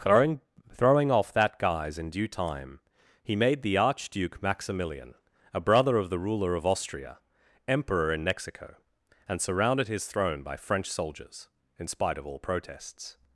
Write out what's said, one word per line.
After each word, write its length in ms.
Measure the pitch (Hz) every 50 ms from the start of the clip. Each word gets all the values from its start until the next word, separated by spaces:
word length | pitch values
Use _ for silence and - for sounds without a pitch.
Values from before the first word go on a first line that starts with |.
Throwing 400 | - 98 101 117 135 156 160 131 _ _ _ - _ - -
throwing 380 | - 120 127 143 147 143 139
off 200 | 131 110 101 - -
that 260 | 113 107 107 - _
guise 400 | 104 92 82 80 76 78 76 82
in 100 | 82 82
due 180 | 78 95 110
time, 520 | 117 - - 90 82 73 69 67 67 69 76 _ _ _ _ _ _ _ _ _
he 120 | - 107
made 260 | 104 117 127 147 139
the 160 | 120 104 95
Archduke 640 | 95 107 131 143 - - - - 101 92 85 - -
Maximilian, 720 | - 98 98 - - - 101 92 90 82 73 67 62 62 60 _ _ _ _ _ _ _ -
a 80 | 92
brother 360 | 82 101 107 123 131 139 123
of 120 | 110 95 87
the 80 | 92
ruler 380 | 87 90 104 110 107 98 90 87
of 100 | 82 76
Austria, 540 | 92 95 - - - - 71 67 62 62 - _ _ _ _ _ _ _ _ _
emperor 440 | - 131 147 143 - 101 87 80 78
in 120 | 80 78 78
Mexico, 540 | 90 92 - - 85 _ - - - - _ _ _ _ _ _ _ _ _ _ -
and 100 | 98 90
surrounded 480 | - - 90 92 104 120 131 135 131
his 200 | - 110 98 -
throne 340 | - - 104 98 90 78 73
by 160 | 69 71 69
French 320 | 69 - - 104 95 95 -
soldiers, 600 | - - 85 78 73 - - - - - - _ _ _ _ _ _
in 100 | - 85
spite 300 | 80 - _ 101 87 76
of 80 | 73 69
all 140 | 71 69 69
protests. 800 | - - 92 87 - - 71 - - - - - - - - _ _ _ _